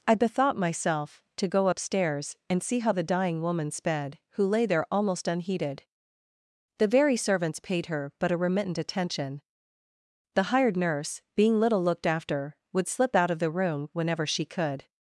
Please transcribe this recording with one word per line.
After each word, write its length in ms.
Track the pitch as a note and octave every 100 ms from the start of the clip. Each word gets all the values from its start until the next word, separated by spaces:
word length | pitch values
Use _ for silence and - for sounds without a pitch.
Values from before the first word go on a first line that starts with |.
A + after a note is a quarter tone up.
| -
I 80 |
bethought 420 | A3 A3+ - C#4 -
myself 640 | F3 E3 F3+ D#3 D3 - _ -
to 100 | F#3
go 220 | G3 F#3+
upstairs 680 | F3 - G3 E3+ C#3+ D3 - _
and 140 | F3+
see 160 | - B3
how 140 | A3+
the 100 | F#3
dying 380 | E3 F3+ F#3 E3
woman 280 | E3 E3+ D3+
sped, 480 | - F3 D#3 C#3+ D3+ _
who 140 | - G3
lay 200 | G#3+ A#3
there 200 | E3 -
almost 380 | G3 G#3 F3+ -
unheeded: 560 | F3 F3 F#3 D3 C#3 _ _ _ _ _ _ _ _ _ _
the 100 | G#3+
very 300 | B3+ D4 A#3
servants 420 | - F#3+ E3 -
paid 280 | - F3+ E3
her 260 | D3+ C#3+ _
but 140 | F3
a 60 | E3+
remittent 400 | F3+ F#3 G3 E3+
attention: 640 | D#3 G3 F3+ - C#3 C#3 _ _ _ _ _ _ _ _ _ -
the 200 | F#3 B3+
hired 220 | C4 F3+
nurse, 440 | F3 D3 D#3 - _
being 260 | - A3 A3
little 220 | A3+ G#3
looked 240 | F3 E3+ F3
after, 520 | D#3+ - D3 C#3+ - _
would 140 | F#3+ F3+
slip 300 | - B3+ F#3+
out 160 | F3
of 80 | E3
the 100 | E3
room 400 | E3+ F#3+ C#3+ D3
whenever 320 | E3+ E3 E3
she 220 | D3+ - D3+
could. 380 | - D#3 C#3 _ _